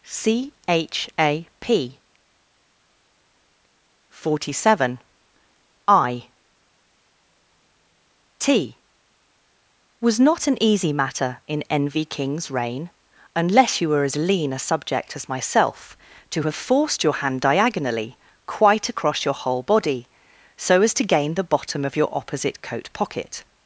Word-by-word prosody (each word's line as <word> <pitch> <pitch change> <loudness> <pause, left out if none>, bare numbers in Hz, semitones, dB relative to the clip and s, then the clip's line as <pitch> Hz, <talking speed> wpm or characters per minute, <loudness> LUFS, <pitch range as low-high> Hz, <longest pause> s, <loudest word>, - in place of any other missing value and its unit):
C 245 +6 -2
H 165 -3 0
A 155 +1 +1
P. 135 - -1 2.1
Forty 150 -2 -4
seven 130 - +3 0.9
I 125 0 +4 2.1
T 280 - +1 1.2
was 235 -1 +2
not 300 +4 +4
an 270 -3 +2
easy 205 -8 +3
matter 135 -2 -2
in 150 0 -4
envy 150 +1 -1
king's 145 +1 -5
reign 130 +5 -5 0.4
(unless 190 +10 +4
you 165 - 0
were 145 -1 +2
as 140 - -2
lean 155 -2 0
a 130 - -6
subject - - -3
as - - -9
myself) - - 0 0.3
to 155 - -2
have 155 0 -2
forced 290 +4 +1
your 150 -3 +2
hand 135 -2 -2
diagonally, 135 - +1 0.3
quite 215 +2 +4
across 155 -10 -1
your 140 - 0
whole 125 -1 -3
body, 145 - +1 0.5
so 185 +2 +4
as 220 - +4
to - - +1
gain 155 -4 +1
the 195 - -1
bottom 150 -2 -2
of 140 +2 -4
your 150 - +1
opposite - - -4
coat - - -9
pocket. - - -6
155 Hz, 120 wpm, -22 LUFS, 135-205 Hz, 2.1 s, I